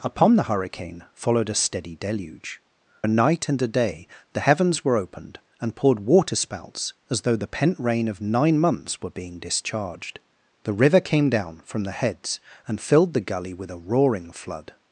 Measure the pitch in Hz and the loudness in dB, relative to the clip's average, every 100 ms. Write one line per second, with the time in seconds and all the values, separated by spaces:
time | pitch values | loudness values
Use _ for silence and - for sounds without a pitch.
0 | 220 - 190 233 120 101 92 - 87 85 | -6 2 4 4 2 -2 -2 -8 -12 -12
1 | - _ 123 117 104 - - 95 85 82 | -18 _ 0 0 0 -2 -2 -4 -8 -8
2 | 98 110 82 - - - _ _ _ _ | -6 -6 -8 -12 -16 -16 _ _ _ _
3 | 110 113 123 165 - 135 123 123 113 80 | 0 4 4 2 -2 -2 0 0 -2 -4
4 | 90 - _ 107 139 151 180 160 139 117 | -16 -20 _ -2 2 4 4 2 0 0
5 | 90 - 78 - _ _ 117 - 139 110 | -2 -12 -16 -20 _ _ -6 2 4 4
6 | 101 160 - 110 - 92 82 - - - | 4 4 4 -4 -4 -10 -12 -10 -12 -12
7 | _ 120 123 110 104 - 151 185 120 117 | _ -4 0 -2 -4 0 0 2 0 0
8 | 113 98 104 117 156 151 170 120 - - | -2 -4 -2 2 4 4 2 0 -6 -8
9 | 92 90 90 87 87 - - 110 95 87 | -8 -10 -12 -12 -6 -6 -4 -6 -6 -10
10 | - - _ _ _ _ - 101 135 185 | -14 -16 _ _ _ _ -6 4 6 4
11 | 185 151 143 117 87 82 - 117 95 92 | 2 2 2 2 -2 -12 -8 -6 -6 -2
12 | 120 87 - - - - - 107 - 147 | -4 -4 -10 -10 -12 -18 -8 -8 4 4
13 | 180 135 95 95 92 90 92 87 85 123 | 4 0 -4 -6 -6 -10 -12 -12 -2 2
14 | 139 104 85 - - 80 76 _ _ | 2 0 -6 -14 -12 -12 -12 _ _